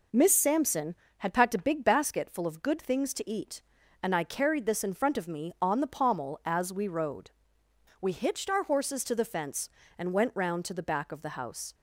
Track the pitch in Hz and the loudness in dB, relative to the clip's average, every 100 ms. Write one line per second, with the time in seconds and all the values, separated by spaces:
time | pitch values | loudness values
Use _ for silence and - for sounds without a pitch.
0 | _ 220 381 - 285 311 294 160 151 - | _ 4 6 6 4 2 2 -2 -4 -10
1 | _ _ 196 240 240 208 269 311 220 247 | _ _ -2 4 4 4 0 2 4 4
2 | 302 170 147 - 170 160 269 311 - 262 | 2 -4 -6 -4 -6 -4 -2 -2 -2 -2
3 | 277 - - 214 - - _ _ _ _ | -2 -6 -6 -6 -6 -14 _ _ _ _
4 | 190 180 160 - 285 311 214 214 208 185 | 0 0 0 0 0 2 0 -2 -2 0
5 | 277 285 170 151 165 - 185 226 294 - | 0 0 -6 -8 -8 -2 0 2 -2 2
6 | 262 185 135 151 160 170 185 190 208 165 | 2 2 -4 -6 -2 -2 -2 -4 -4 -2
7 | 156 107 - _ _ _ _ _ _ _ | -2 -4 -14 _ _ _ _ _ _ _
8 | 190 165 247 427 - 392 349 277 277 269 | -4 0 -2 -2 -2 -2 2 0 0 -4
9 | - 226 220 170 147 - - _ - - | -2 -2 0 -2 -4 -6 -8 _ -20 -6
10 | 180 185 247 - 180 175 175 180 170 151 | 0 2 2 2 0 0 -2 -6 -2 -2
11 | 151 151 156 143 120 - - - | -2 -8 -8 -6 -8 -8 -12 -12